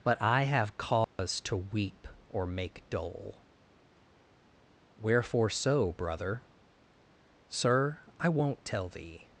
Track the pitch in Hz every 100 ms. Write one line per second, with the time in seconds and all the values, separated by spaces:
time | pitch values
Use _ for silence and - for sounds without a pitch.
0 | 123 117 107 127 139 139 104 - - 117
1 | 113 - 92 - - 104 98 107 98 -
2 | - - - 104 90 92 90 - - 95
3 | 85 - 101 - - _ _ _ _ _
4 | _ _ _ _ _ _ _ _ _ -
5 | 107 120 117 123 110 - 135 143 98 101
6 | 85 82 90 120 - - - _ _ _
7 | _ _ _ _ _ - 123 127 143 151
8 | - - 170 151 147 127 - 107 90 85
9 | 85 82 - -